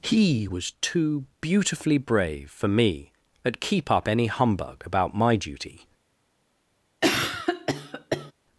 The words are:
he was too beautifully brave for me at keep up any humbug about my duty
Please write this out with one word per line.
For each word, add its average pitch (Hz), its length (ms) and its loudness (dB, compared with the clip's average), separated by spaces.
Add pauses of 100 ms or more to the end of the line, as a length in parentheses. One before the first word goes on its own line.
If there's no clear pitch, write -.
he 165 440 2
was 90 360 -6
too 151 440 -2 (160)
beautifully 160 560 2
brave 82 540 0
for - 160 -4
me 101 460 2 (300)
at 123 160 -2
keep - 300 -2
up 95 180 2
any 113 200 2
humbug 107 580 -2
about 90 300 0
my 113 200 4
duty - 520 -10 (2750)